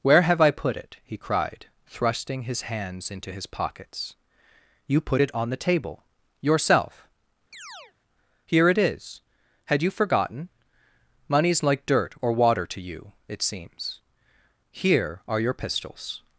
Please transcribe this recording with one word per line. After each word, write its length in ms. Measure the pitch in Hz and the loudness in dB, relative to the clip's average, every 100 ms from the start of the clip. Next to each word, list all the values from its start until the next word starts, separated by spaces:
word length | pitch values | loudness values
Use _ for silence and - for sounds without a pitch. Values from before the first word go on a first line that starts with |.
Where 220 | 139 156 | 8 6
have 180 | 170 170 | 6 4
I 80 | 156 | 4
put 280 | - 135 - | 4 -4 -4
it?" 200 | - - | -12 -20
he 120 | _ 107 | _ -12
cried, 500 | - 98 82 - - _ | -2 -2 -2 -8 -20 _
thrusting 580 | _ - 117 113 - 131 | _ -2 -2 -2 -6 -8
his 200 | 120 123 | -6 -8
hands 480 | - 110 95 92 - | -6 -6 -6 -6 -8
into 200 | 98 95 | -8 -10
his 140 | 92 | -10
pockets. 720 | - - 82 - - - - - _ _ _ _ _ _ - | -10 -4 -4 -6 -16 -12 -12 -14 _ _ _ _ _ _ 0
"You 140 | 139 | 0
put 220 | - 131 | 2 2
it 120 | 139 | 2
on 180 | 120 117 | 0 -4
the 120 | 123 | -2
table... 420 | - 175 90 - _ _ _ _ | 0 0 -2 -12 _ _ _ _
yourself... 680 | 139 156 - 160 - - _ _ _ _ _ 988 1077 831 494 _ _ _ _ _ | 0 2 4 2 2 -14 _ _ _ _ _ -18 -16 -18 -20 _ _ _ _ _
Here 240 | _ 160 170 | _ 4 4
it 100 | 185 | 4
is. 420 | 180 78 - - _ _ _ _ - | 2 -2 -12 -20 _ _ _ _ -2
Had 140 | 147 | 0
you 120 | 170 | 0
forgotten? 560 | - 202 113 92 117 175 _ _ _ _ _ _ _ _ | -2 0 2 0 -6 -12 _ _ _ _ _ _ _ _
Money's 340 | 143 170 170 | 2 2 2
like 240 | 147 143 - | 2 0 2
dirt 300 | 131 90 - | 0 0 -4
or 120 | 120 | 0
water 340 | 113 120 110 85 | 4 4 4 -2
to 140 | - | -8
you, 320 | 90 82 104 _ - | -10 -12 -14 _ -14
it 140 | 107 | -6
seems. 580 | - 98 85 _ - - _ _ _ _ _ _ _ | -4 -6 -14 _ -12 -12 _ _ _ _ _ _ _
Here 480 | - 185 143 85 87 - | -4 2 2 0 -8 -4
are 100 | 110 | -2
your 160 | 113 | -2
pistols. 680 | 131 - - - - - - _ | -2 -4 -6 -8 -14 -14 -14 _